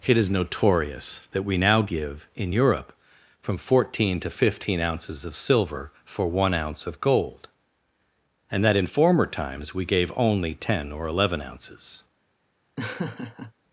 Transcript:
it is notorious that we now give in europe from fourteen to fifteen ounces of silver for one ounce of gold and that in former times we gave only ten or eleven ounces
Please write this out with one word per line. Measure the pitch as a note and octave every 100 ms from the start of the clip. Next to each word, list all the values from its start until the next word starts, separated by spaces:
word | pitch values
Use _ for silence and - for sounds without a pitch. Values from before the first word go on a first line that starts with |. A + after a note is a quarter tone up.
it | - A2+
is | F#2+
notorious | F#2+ F2 - G#2+ F2 D2 B1+ - - -
that | G2
we | G2 F2+
now | F#2+ A2
give | G#2 E2 D2 D2 - -
in | F#2
europe | G2 C3 D#2 - _ _ _ _ _
from | - F#2+
fourteen | - C3 A2 - G#2 F2+
to | E2
fifteen | - A2+ - - F2+
ounces | E2+ E2 - C#2+ E2+
of | D2
silver | - B2+ F2+ C#2+ C#2 _
for | _ - F2+
one | F2+ F#2+
ounce | F2 D#2 D2+ -
of | D#2+
gold | C3+ B2 D2+ - - _ _ _ _ _ _ _ _ _ _
and | G#2
that | G#2+ G2+
in |
former | F2+ - E3 F3 F#2+
times | - C#2 C2+ D#2
we | F#2 F2
gave | F#2 E2+ -
only | A#2 G2+ E2+
ten | D#2 - G2 D2
or | D2+ D#2+
eleven | E2+ G2+ E2
ounces | C2+ A#1+ - - - - _ _ _ _ _ _ _ - A2+ - D#3+ - A2+ - A#2 _ _